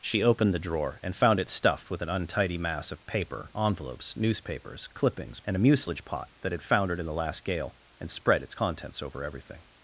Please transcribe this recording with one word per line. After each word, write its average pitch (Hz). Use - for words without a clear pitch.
She 101
opened 110
the 87
drawer 80
and 92
found 110
it 92
stuffed -
with 90
an 82
untidy 90
mass 82
of -
paper, 80
envelopes, 85
newspapers, -
clippings, 80
and 92
a 92
mucilage 120
pot -
that 92
had 85
foundered 95
in 82
the 78
last 80
gale 80
and 87
spread 87
its -
contents 85
over 71
everything. 67